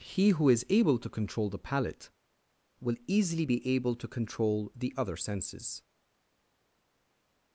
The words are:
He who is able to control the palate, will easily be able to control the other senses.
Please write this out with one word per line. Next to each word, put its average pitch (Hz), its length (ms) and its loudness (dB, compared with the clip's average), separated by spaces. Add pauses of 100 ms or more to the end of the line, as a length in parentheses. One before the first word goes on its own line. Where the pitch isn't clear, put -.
He - 280 2
who 156 200 4
is 120 180 4
able 185 300 4
to 113 120 -6
control 107 420 -2
the 95 80 -6
palate, - 500 -4 (720)
will 120 160 -2 (100)
easily 170 400 2
be 123 240 0
able 127 300 0
to - 100 -8
control 107 680 -2
the 123 220 -4
other 101 180 -4
senses. - 680 -8 (1700)